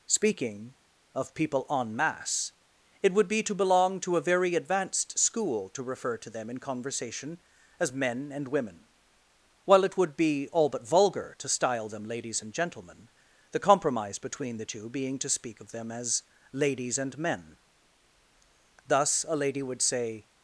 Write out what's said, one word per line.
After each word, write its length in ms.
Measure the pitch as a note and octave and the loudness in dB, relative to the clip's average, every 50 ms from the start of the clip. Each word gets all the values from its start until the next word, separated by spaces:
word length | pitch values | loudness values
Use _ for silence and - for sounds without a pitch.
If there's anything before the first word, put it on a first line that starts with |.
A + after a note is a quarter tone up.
| _ | _
"Speaking 680 | - - - - G#3+ G3 - C#3 A2+ G#2 G2+ G#2+ B2 C3+ _ _ _ _ _ _ _ _ | 0 0 2 4 2 2 0 -4 -6 -6 -10 -14 -16 -18 _ _ _ _ _ _ _ _
of 200 | C3 C3 - _ | -6 -6 -6 _
people 320 | - D#3 D3 - C3 A#2+ - | -4 -2 0 0 -2 -2 0
en 260 | D3+ C3 B2 A2 G#2+ | -2 -2 -2 -2 -2
masse, 580 | A#2+ D#3 D#3 - - - - - - - - _ _ _ _ _ _ _ _ _ _ - | 0 0 -2 -2 -4 -6 -4 -4 -4 -4 -6 _ _ _ _ _ _ _ _ _ _ 2
it 100 | G3 F3+ | 4 4
would 140 | G#3 G#3 | 4 2
be 160 | F3+ G#3+ A3 G#3+ | 4 2 -2 0
to 120 | - G#3 | -2 0
belong 440 | F3+ G3+ F#3+ F#3 F3+ F#3 F#3 F#3+ F3+ | 0 4 6 6 6 6 4 0 -4
to 160 | - F#3 F3 | -2 0 0
a 40 | E3 | 2
very 340 | C#3+ F3+ F3+ F3+ F#3 F3+ E3+ | 4 4 2 4 2 2 0
advanced 640 | D#3+ C#3 C#3+ F#3 G3 F#3+ - - - - - - | 0 0 0 -2 -2 0 -2 -2 -4 -4 -2 0
school 520 | - - - - A#3 A3 E3 A#2+ G#2 F#2+ F#2+ | 0 0 2 2 0 -2 0 -2 -2 -4 -6
to 140 | _ - B2+ | _ -8 -6
refer 340 | B2+ C3 - - B2+ A#2 | -6 -6 -4 -4 -4 -4
to 120 | A2 - - | -4 -8 -12
them 200 | G#2+ A2+ G#2+ A2 | -10 -10 -8 -8
in 80 | B2 | -8
conversation 840 | C3 - C#3 C3 B2 A#2+ C#3 - - C#3 A#2 G#2+ - C3 D3 E3+ F3 _ _ _ _ - _ _ _ | -8 -6 -6 -6 -6 -6 -6 -6 -4 -6 -6 -8 -10 -10 -10 -12 -14 _ _ _ _ -20 _ _ _
as 120 | F3 C#3 | -2 -2
'men 400 | B2+ C3+ C3+ B2 A#2 B2 C#3+ D3 | 0 0 -2 0 0 -2 -6 -6
and 160 | C#3 C#3+ D3 | -6 -8 -4
women,' 400 | B2+ C3+ D3 B2 G2+ E2+ E2+ - _ _ _ _ _ _ _ _ _ _ _ _ _ _ _ _ | 0 0 0 0 -2 -10 -18 -20 _ _ _ _ _ _ _ _ _ _ _ _ _ _ _ _
while 180 | - G3 F#3+ F#3 | 6 8 8 8
it 140 | F#3 - | 4 2
would 200 | F#3+ F3+ D#3+ C#3+ | 2 0 0 2
be 320 | - E3 D#3 D3 C#3 C#3 - | 2 2 2 2 0 -2 0
all 200 | - E3+ D#3 C#3 | 4 4 4 4
but 180 | C#3 B2 A#2+ | 2 -4 -2
vulgar 480 | A2 D#3 F3+ G3+ F#3+ C3+ - F#2 D#2 - | 4 6 6 6 6 4 -2 -8 -8 -12
to 100 | - - | -12 -4
style 400 | - - - - C3 B2 A#2 A2 | -4 0 2 2 2 2 0 -2
them 180 | G#2+ G#2+ G#2+ G#2 | -6 -8 -10 -6
'ladies 360 | A2 A#2 A#2 A2+ A#2 G#2+ - | -6 -6 -6 -6 -6 -6 -6
and 100 | G#2+ A2 | -6 -6
gentlemen,' 580 | - - E3+ F3 - A#2 F2+ - - - - - _ _ _ _ _ _ _ _ | -4 -4 -4 -4 -4 -12 -18 -18 -20 -20 -20 -20 _ _ _ _ _ _ _ _
the 80 | - D3+ | -6 0
compromise 580 | - F3 G3+ F3+ - D3+ B2+ A2+ G#2 G2+ G2+ | 8 8 6 8 6 0 0 0 -2 -4 -8
between 400 | - - B2 - - C#3+ B2 A#2 | -8 -8 -10 -8 -6 -6 -6 -6
the 80 | G#2+ - | -6 -8
two 240 | - - A2+ G#2 | -8 -10 -10 -10
being 320 | A#2 B2 C#3 C3+ C3 C3+ C3 | -8 -4 -4 -4 -4 -4 -4
to 80 | - | -2
speak 320 | C#3 - - - A#2+ G#2 - | -2 -2 -4 -4 -12 -14 -14
of 120 | G#2+ - | -16 -12
them 200 | - A2+ A2+ A2+ | -10 -10 -8 -8
as 300 | A2+ A#2+ B2 A#2 A#2 - - _ _ _ _ - - | -8 -6 -4 -2 -2 -2 -4 _ _ _ _ -12 -2
'ladies 440 | C3+ D3 C#3+ C3+ B2+ B2 B2 A#2 | 0 0 0 0 -2 -4 -4 -4
and 200 | C3+ C3+ C3+ B2 | -4 -4 -4 -6
men.' 400 | C3+ D#3+ E3+ C3+ F#2 E2 D#2 D#2 _ _ _ _ _ _ _ _ _ _ _ _ _ _ _ _ _ _ _ _ _ _ _ _ - _ | -4 -2 -2 -2 -4 -6 -18 -20 _ _ _ _ _ _ _ _ _ _ _ _ _ _ _ _ _ _ _ _ _ _ _ _ -20 _
Thus 380 | - D3+ C3+ D3 D3 - - - | 0 2 2 2 2 0 -2 -2
a 80 | D#3+ E3 | -2 -2
lady 260 | D3 C#3+ C#3 C3 C#3 | 0 0 -2 -2 -2
would 200 | C#3 B2+ B2+ A#2+ | -6 -6 -4 -2
say 460 | - - C3+ B2 A#2+ A2+ A2 G#2+ G#2 _ _ _ | -2 -2 0 -2 -4 -4 -6 -10 -14 _ _ _